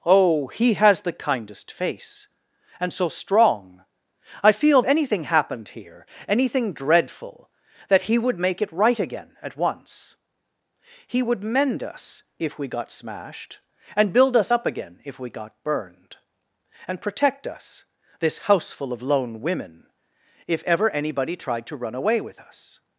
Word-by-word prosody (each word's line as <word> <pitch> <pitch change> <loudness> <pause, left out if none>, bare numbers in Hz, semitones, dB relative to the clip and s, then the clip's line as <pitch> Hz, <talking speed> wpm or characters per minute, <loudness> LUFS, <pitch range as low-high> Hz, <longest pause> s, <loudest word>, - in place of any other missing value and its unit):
"Oh, 170 -6 +5
he 230 - +2
has 205 -2 +6
the 175 -4 -3
kindest 115 -11 -5
face. - - -6 0.5
And 180 -1 -2
so 180 -3 0
strong. 105 - +2 0.6
I 215 - +9
feel 285 +3 +5
anything 275 - +2
happened 145 - 0
here, - - -16 0.2
anything 240 0 +1
dreadful, 170 - 0 0.4
that 190 -1 +6
he 225 +5 +2
would 245 -4 0
make 185 +2 0
it 205 - -2
right 220 +7 +3
again 200 - -6
at - - -9
once. - - -4 0.9
He 250 +1 0
would 240 -4 -1
mend 260 +5 +1
us - - -9 0.2
if - - -4
we - - -5
got - - -6
smashed, - - -9 0.4
and 210 -3 +4
build 260 0 +6
us 235 +1 +4
up 240 0 +3
again 85 +1 -5
if 135 -3 -11
we 125 -1 -7
got 110 -1 -13
burned, 90 -11 -5 0.7
and 185 -1 -5
protect 275 +7 0
us, - - -9 0.4
this 160 -1 +1
houseful 170 - +1
of 120 0 -7
lone 130 -5 -1
women, 150 - -5 0.6
if 165 -2 -1
ever 180 +6 +3
anybody 150 +2 -2
tried 120 -7 -4
to 150 - -7
run 120 -2 -7
away 220 - +1
with - - -12
us." - - -14
180 Hz, 155 wpm, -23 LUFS, -, 0.9 s, I